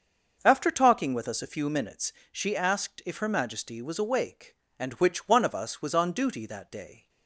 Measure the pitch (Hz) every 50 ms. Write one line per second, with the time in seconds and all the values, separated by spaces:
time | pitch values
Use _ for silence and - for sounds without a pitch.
0 | _ _ _ _ _ _ _ _ - 202 262 - - 349 - - 262 254 226 -
1 | - 135 127 120 113 123 110 - 131 - - 156 147 147 151 147 117 92 - -
2 | - - _ _ _ _ _ - - 196 202 156 185 185 196 202 - - _ -
3 | _ 180 165 - 214 220 214 170 127 113 113 - - - 113 113 120 147 165 202
4 | 214 214 262 240 165 90 - _ - - _ _ _ _ _ _ 127 135 120 -
5 | 180 180 170 - - - 214 247 208 143 - 95 107 117 - - - 147 170 165
6 | 175 180 175 247 269 254 - 113 110 104 107 101 95 _ - 104 90 76 67 -
7 | _ _ _ _ _